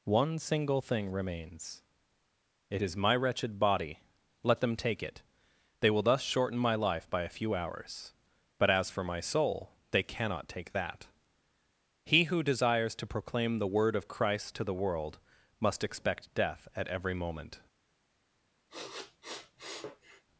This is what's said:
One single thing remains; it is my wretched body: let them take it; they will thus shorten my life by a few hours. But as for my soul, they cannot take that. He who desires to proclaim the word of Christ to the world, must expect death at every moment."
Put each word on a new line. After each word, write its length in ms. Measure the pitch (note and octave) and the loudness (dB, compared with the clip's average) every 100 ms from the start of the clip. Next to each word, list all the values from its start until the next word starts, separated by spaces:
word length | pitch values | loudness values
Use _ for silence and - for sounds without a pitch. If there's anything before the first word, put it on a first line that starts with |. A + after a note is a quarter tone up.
One 360 | - A2 D3 D#3+ | 4 4 4 -2
single 420 | - D#3 C#3+ C3+ | -2 -2 2 0
thing 300 | - A#2 G2 | 0 -2 0
remains; 720 | F#2+ F#2 E2+ D#2+ E2 - - _ _ _ _ _ _ _ _ _ | -2 -4 -6 -10 -12 -14 -16 _ _ _ _ _ _ _ _ _
it 100 | G2+ | -2
is 160 | G2 F#2+ | -2 2
my 180 | G2+ | 4
wretched 440 | B2 B2+ A#2+ A#2+ G2+ | 4 2 -2 -6 2
body: 400 | G#2 F#2+ D#2+ D#2 _ _ _ _ | 4 4 0 -8 _ _ _ _
let 180 | B2 A#2 | 2 2
them 160 | A#2+ | 2
take 280 | A2+ A#2+ G#2 | 0 -2 -2
it; 180 | - - _ _ _ _ _ _ | -8 -10 _ _ _ _ _ _
they 120 | A2 | 4
will 100 | G#2+ | 6
thus 220 | G#2+ C#3 | 4 2
shorten 340 | - C3 B2 A#2+ | 2 0 0 2
my 160 | B2 | 2
life 340 | A2 G#2+ E2 - | 2 2 0 -2
by 140 | F2+ | -2
a 160 | E2+ - | -2 -4
few 160 | A2 | -2
hours. 580 | F#2+ E2+ - - - - _ _ _ _ _ | -2 -2 -8 -12 -14 -16 _ _ _ _ _
But 140 | G2 | 6
as 180 | F#2+ F#2 | 6 2
for 140 | - | -2
my 160 | F2+ E2+ | -4 -4
soul, 540 | - D#3 C#3 - - _ _ | -2 0 0 -2 -8 _ _
they 100 | G2 | 0
cannot 480 | - - A2+ E2+ - | 0 -4 -2 -4 -6
take 220 | F#2 F2 | -10 -6
that. 340 | G2 F2 - - _ _ _ _ _ _ _ _ _ | -4 -4 -8 -20 _ _ _ _ _ _ _ _ _
He 200 | - D3+ | 2 4
who 180 | D#3 F3 | 4 2
desires 540 | C#3+ B2 B2 A#2 A2+ | 2 2 4 4 0
to 120 | - G#2+ | -4 -6
proclaim 520 | A2 - A#2+ A#2 A2+ | -6 -4 -2 0 0
the 140 | G2+ | 2
word 220 | G2+ A2 | 4 4
of 120 | G#2 - | 2 -4
Christ 480 | - G#2+ G#2+ - | -2 0 0 -4
to 80 | - | -6
the 160 | G2+ F#2 | -4 -2
world, 400 | G2 E2 D2+ - _ _ _ _ | -2 -2 -4 -10 _ _ _ _
must 240 | A2 - | 0 0
expect 500 | G#2 - G#2 F2 - | -6 -2 -2 -2 -4
death 340 | - F2 D#2+ - | -2 -2 -2 -12
at 120 | - F#2+ | -8 -4
every 260 | F#2 F#2 | -4 -2
moment." 480 | F2+ E2+ D#2+ D#2 - _ _ _ _ _ _ _ _ _ _ _ - - - - _ - - - _ - - - - - - _ | -2 -4 -6 -12 -16 _ _ _ _ _ _ _ _ _ _ _ -14 -12 -12 -16 _ -16 -14 -16 _ -14 -12 -12 -14 -20 -20 _